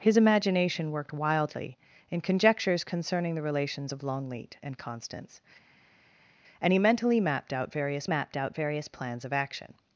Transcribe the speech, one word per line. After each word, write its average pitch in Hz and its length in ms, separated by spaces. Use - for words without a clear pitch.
His 214 160
imagination 190 720
worked 151 220
wildly 151 640
in 175 120
conjectures 190 640
concerning 175 520
the 156 80
relations 143 500
of 139 100
Longleat 135 600
and 139 160
Constance, - 640
and 180 100
he 185 60
mentally 233 420
mapped 147 320
out 131 200
various 143 340
mapped 147 300
out 135 200
various 151 320
plans 120 380
of 131 80
action. - 420